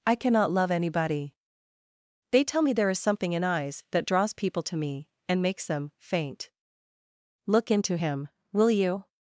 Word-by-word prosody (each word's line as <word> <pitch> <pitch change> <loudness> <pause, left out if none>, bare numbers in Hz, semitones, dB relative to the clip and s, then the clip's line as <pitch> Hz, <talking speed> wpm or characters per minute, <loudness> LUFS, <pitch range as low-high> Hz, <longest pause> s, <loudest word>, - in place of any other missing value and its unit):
I 230 - +5
cannot 225 -6 +3
love 185 0 +2
anybody. 160 -5 -1 1.0
They 255 +2 +7
tell 310 +2 0
me 285 -4 +3
there 215 -4 +2
is 190 -1 +1
something 205 -4 0
in 170 +1 -1
eyes 155 -5 -2
that 175 - +1
draws 195 +3 +2
people 185 -4 -3
to 165 +1 -5
me 145 0 -6 0.2
and 180 0 +2
makes 185 +1 -1
them 145 -3 -4
faint: 160 -7 -5 1.0
Look 220 +4 +3
into 200 -5 +2
him, 145 -4 -3 0.2
will 215 +2 +5
you?" 195 -2 +1
180 Hz, 170 wpm, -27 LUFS, 160-210 Hz, 1.0 s, They